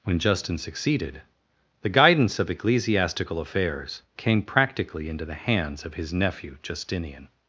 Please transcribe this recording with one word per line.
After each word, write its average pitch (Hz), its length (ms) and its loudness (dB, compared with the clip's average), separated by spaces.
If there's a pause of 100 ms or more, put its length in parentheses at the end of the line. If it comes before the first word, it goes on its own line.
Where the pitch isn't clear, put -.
When 87 140 2
Justin 90 400 0
succeeded, 78 640 -4 (600)
the 107 80 -2
guidance 139 500 6
of 95 100 0
ecclesiastical 101 920 0
affairs 76 640 -4 (140)
came 110 260 2
practically 87 680 0
into 80 160 -4
the 80 100 -8
hands 82 480 -2
of 80 120 -10
his 82 180 -6
nephew 90 500 -2
Justinian. 78 640 -6 (200)